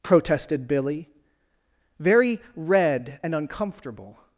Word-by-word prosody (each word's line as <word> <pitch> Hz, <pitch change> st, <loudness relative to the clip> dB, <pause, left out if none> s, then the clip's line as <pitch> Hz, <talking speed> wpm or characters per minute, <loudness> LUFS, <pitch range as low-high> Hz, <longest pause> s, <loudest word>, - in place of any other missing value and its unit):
protested 155 Hz, -6 st, +2 dB
Billy, 145 Hz, +3 st, -2 dB, 0.9 s
very 230 Hz, +7 st, +4 dB, 0.2 s
red 155 Hz, -6 st, +1 dB
and 165 Hz, -1 st, -4 dB
uncomfortable. 135 Hz, -, -8 dB
155 Hz, 80 wpm, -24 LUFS, 140-180 Hz, 0.9 s, very